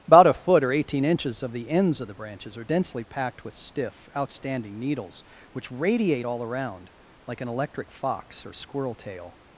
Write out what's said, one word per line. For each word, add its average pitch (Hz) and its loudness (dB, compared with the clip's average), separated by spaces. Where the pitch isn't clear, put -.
About 170 12
a 139 6
foot 170 4
or 127 0
eighteen 139 0
inches 151 0
of 123 -6
the 117 -8
ends 165 2
of 113 -6
the 101 -14
branches 107 -12
are 117 -12
densely 143 -2
packed 127 -6
with - -10
stiff - -8
outstanding 131 -6
needles, 123 -6
which - -10
radiate 160 0
all 120 -4
around 113 -6
like 123 -10
an 123 -6
electric 123 -4
fox - -6
or 98 -14
squirrel 135 -6
tail. 90 -14